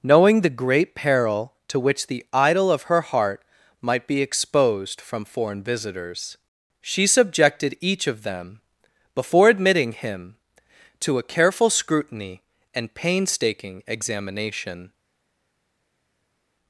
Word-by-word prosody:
Knowing 180 +11 +7
the 175 - +3
great 130 +5 0
peril 120 -4 0
to 140 - -2
which 140 +2 0
the 125 -3 -8
idol 160 +8 +4
of - - -1
her 170 -1 +2
heart 100 -9 -2 0.4
might 120 0 -2
be 140 -1 0
exposed 130 -8 0
from 115 -3 -9
foreign 105 -3 -6
visitors, 100 -6 -7 0.4
she 190 +1 0
subjected 160 - +4
each 185 -3 -1
of 110 -6 -4
them, 90 +3 -10 0.5
before 175 - +6
admitting 190 - +3
him, 105 -4 -11 0.6
to 130 - -1
a 120 - -4
careful 185 +7 +3
scrutiny 110 - -2 0.3
and 115 -3 -6
painstaking 140 - -2
examination. 105 -4 -7
125 Hz, 115 wpm, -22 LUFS, 105-165 Hz, 0.6 s, Knowing